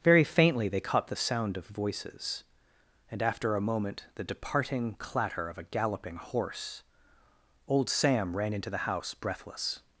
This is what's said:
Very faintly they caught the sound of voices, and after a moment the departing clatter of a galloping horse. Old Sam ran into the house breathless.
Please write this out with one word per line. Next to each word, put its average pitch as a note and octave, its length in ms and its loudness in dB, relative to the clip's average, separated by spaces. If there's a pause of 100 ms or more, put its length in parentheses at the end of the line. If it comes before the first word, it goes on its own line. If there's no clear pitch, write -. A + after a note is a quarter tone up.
Very E3+ 200 8
faintly D3 440 4
they F#2+ 120 0
caught - 280 0
the - 80 -6
sound A2 420 -2
of F2 100 -8
voices, - 760 -6 (680)
and G#2+ 100 -4
after A2 340 2
a G2+ 60 2
moment G#2 540 -2
the G#2 80 -6
departing A#2+ 720 -2
clatter G2 520 -4
of E2+ 120 -10
a F2+ 40 -10
galloping G#2 520 -2
horse. - 680 -6 (840)
Old C3+ 220 4
Sam G#2+ 460 2
ran G#2+ 180 0
into G2+ 180 -4
the G2 80 -4
house - 340 -4
breathless. - 680 -6 (180)